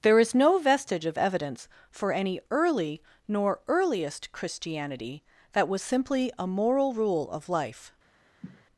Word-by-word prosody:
There 220 +1 +8
is 230 0 +4
no 300 +9 +7
vestige 270 - +2
of 165 - -2
evidence 150 -10 -2 0.2
for 200 -2 -2
any 190 -2 -2
early 200 - +1 0.2
nor 205 -2 0
earliest 190 - 0
Christianity 145 -6 -7 0.3
that 200 -1 +3
was 195 -1 -2
simply 255 0 0
a - - -3
moral 245 +8 +1
rule 195 -10 0
of 155 - -10
life. 165 -6 -4
195 Hz, 135 wpm, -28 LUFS, 160-255 Hz, 0.3 s, There